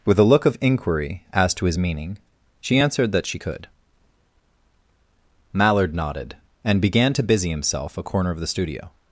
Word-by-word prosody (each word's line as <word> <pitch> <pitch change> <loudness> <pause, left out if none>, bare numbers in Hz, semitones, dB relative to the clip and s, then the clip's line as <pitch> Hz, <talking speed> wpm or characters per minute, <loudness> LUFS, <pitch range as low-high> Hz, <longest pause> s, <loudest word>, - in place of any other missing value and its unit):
With 100 -2 +3
a 105 - +8
look 140 +8 +6
of 145 -6 +3
inquiry 90 - -1
as 95 -2 +3
to - - -4
his 90 -2 0
meaning, 90 +2 -4 0.4
she 130 - +2
answered 140 -5 +2
that 100 - 0
she - - -5
could. - - -10 1.8
Mallard 100 -4 +2
nodded, 75 -4 -6 0.3
and 100 -2 +2
began 115 +7 +3
to - - 0
busy 105 -6 +1
himself 75 -3 -3
a - - -6
corner 95 -2 -2
of 85 -2 -6
the 80 - -6
studio. 80 -7 -5
95 Hz, 170 wpm, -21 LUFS, 85-110 Hz, 1.8 s, a